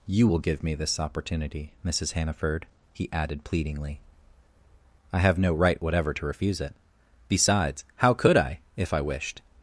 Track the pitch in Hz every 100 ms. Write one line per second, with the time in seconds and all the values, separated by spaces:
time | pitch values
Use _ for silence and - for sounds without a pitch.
0 | - 98 117 85 80 76 82 76 80 -
1 | 78 - - 82 73 76 76 _ 87 -
2 | 76 85 80 78 80 80 - _ _ -
3 | - 85 76 76 - 87 76 73 73 73
4 | - - - - _ _ _ _ _ _
5 | _ 90 95 87 92 80 90 - 82 85
6 | 76 73 73 - 98 92 69 - _ _
7 | _ _ _ 98 - 101 76 69 - -
8 | 123 123 - 151 67 76 _ - 92 76
9 | 73 69 - - _ -